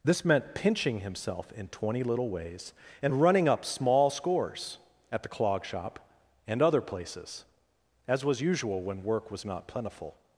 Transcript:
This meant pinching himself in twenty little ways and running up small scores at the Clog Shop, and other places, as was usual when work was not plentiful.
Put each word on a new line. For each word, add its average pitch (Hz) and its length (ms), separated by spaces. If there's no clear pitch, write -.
This 170 220
meant 151 300
pinching 151 460
himself 92 500
in 104 160
twenty 110 340
little 120 280
ways 87 440
and 139 180
running 180 260
up 123 160
small 135 460
scores - 720
at 113 120
the - 60
Clog 98 360
Shop, 92 340
and 117 160
other 156 200
places, - 600
as 131 180
was 135 180
usual 120 400
when 95 200
work 110 280
was 98 140
not 95 220
plentiful. 98 520